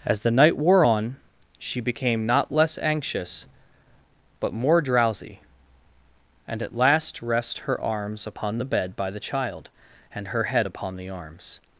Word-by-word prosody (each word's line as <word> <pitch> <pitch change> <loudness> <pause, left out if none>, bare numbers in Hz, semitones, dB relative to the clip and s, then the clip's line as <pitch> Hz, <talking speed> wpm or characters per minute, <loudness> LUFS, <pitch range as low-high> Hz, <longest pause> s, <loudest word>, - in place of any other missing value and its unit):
As 105 - 0
the 115 - +2
night 140 +7 +7
wore 180 +4 +6
on 115 -2 +2 0.4
she 125 - -5
became 115 -1 -1
not 120 +3 +2
less 155 +1 +3
anxious, 155 -12 -1 0.9
but - - -3
more 145 +9 +4
drowsy, 120 -7 0 1.1
and 115 0 -5
at 115 - -7
last 145 +6 +3
rest 120 0 -1
her 135 -3 -3
arms 105 -1 -3
upon 105 +1 -5
the 125 - -2
bed 95 -8 -2
by 95 -1 -3
the 105 +2 -9
child 135 0 -4 0.4
and - - -8
her - - -1
head - - +1
upon 95 -1 -7
the 90 +1 -10
arms. 85 -3 -8
120 Hz, 160 wpm, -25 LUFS, 105-135 Hz, 1.1 s, night